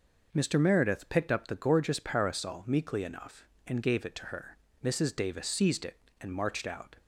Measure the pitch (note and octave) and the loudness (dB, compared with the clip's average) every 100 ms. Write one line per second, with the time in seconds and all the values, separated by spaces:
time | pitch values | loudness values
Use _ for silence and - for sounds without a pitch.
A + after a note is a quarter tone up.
0 | _ _ _ D3+ - D3+ D#3+ G3 G#2+ F#2+ | _ _ _ -2 2 4 6 6 4 0
1 | - E3+ - A2+ - G2+ B2+ D#3+ D3+ C#3+ | 2 0 2 -2 -2 -4 2 2 2 -4
2 | - A#2 G2+ - F#2 F2 G#2 C#3+ D3 G#2 | -2 0 0 -2 -8 -8 0 0 0 -4
3 | F2+ E2+ - - _ _ - B2 B2 A#2+ | -4 -8 -16 -20 _ _ -6 -2 2 0
4 | F2 - - F2 - - _ _ B2+ - | -2 -10 -10 -10 -12 -20 _ _ -4 0
5 | D3+ - G2 E2+ - - F#3+ - - - | -2 0 -4 -4 -6 2 2 2 -6 -14
6 | _ _ G2 F#2 G#2 - - E2+ - - | _ _ -8 -2 -2 -4 -8 -10 -14 -20